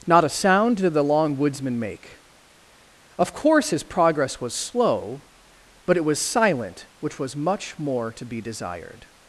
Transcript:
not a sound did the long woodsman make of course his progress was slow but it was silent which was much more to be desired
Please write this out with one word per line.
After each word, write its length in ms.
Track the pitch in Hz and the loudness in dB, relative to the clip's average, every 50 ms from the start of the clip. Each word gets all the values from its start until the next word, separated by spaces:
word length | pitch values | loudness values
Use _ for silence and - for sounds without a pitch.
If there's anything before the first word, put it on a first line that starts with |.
| - | 2
not 160 | 175 165 170 160 | 6 6 6 6
a 60 | 143 | 4
sound 480 | - - - 196 185 196 220 240 247 | -2 0 2 4 4 4 4 2 2
did 160 | 190 190 180 151 | 2 0 2 2
the 100 | 151 143 | 2 2
long 340 | 143 147 151 156 147 143 | 4 4 2 2 2 0
woodsman 420 | 131 147 147 135 127 135 131 123 117 | 0 0 -2 -2 -2 -6 -4 -4 -4
make 400 | 117 101 85 - - - - - - _ - - _ _ _ _ _ _ - _ _ _ _ _ _ _ - | -4 -6 -8 -12 -16 -20 -20 -20 -20 _ -20 -20 _ _ _ _ _ _ -20 _ _ _ _ _ _ _ -2
of 160 | - 180 - | -2 -2 -2
course 380 | - - - 302 320 302 - - | -2 0 4 4 4 6 4 2
his 140 | 175 143 - | -4 -4 -4
progress 560 | - - 185 165 165 160 151 135 127 - - | -4 0 2 4 4 4 2 -2 -2 -4 -8
was 140 | 127 120 - | -8 -8 -6
slow 720 | - - - - 240 240 185 120 98 95 101 127 147 - - _ - - - - - - - _ - _ | -8 -8 -4 0 0 2 2 2 0 -4 -8 -10 -12 -14 -20 _ -20 -20 -20 -20 -20 -20 -20 _ -10 _
but 120 | - 180 | 0 0
it 80 | 175 156 | 2 2
was 140 | 151 147 139 | 0 0 0
silent 680 | - - - 262 226 208 165 123 110 92 87 - - - _ _ | -2 -2 0 2 2 2 2 0 -4 -8 -12 -16 -20 -20 _ _
which 200 | - 151 - - | -8 -8 -6 -6
was 160 | 143 127 - | -8 -6 -6
much 440 | 147 147 175 196 208 - - - - | -4 -2 -2 -2 -2 -6 -14 -10 -8
more 340 | 151 143 131 123 113 113 | -6 -4 -2 -2 -4 -6
to 140 | 110 - 131 | -8 -12 -12
be 160 | 117 123 113 | -10 -10 -8
desired 680 | 101 117 110 - 110 90 87 85 80 85 - - - - _ _ _ | -8 -10 -10 -8 -8 -8 -8 -10 -12 -16 -18 -20 -20 -20 _ _ _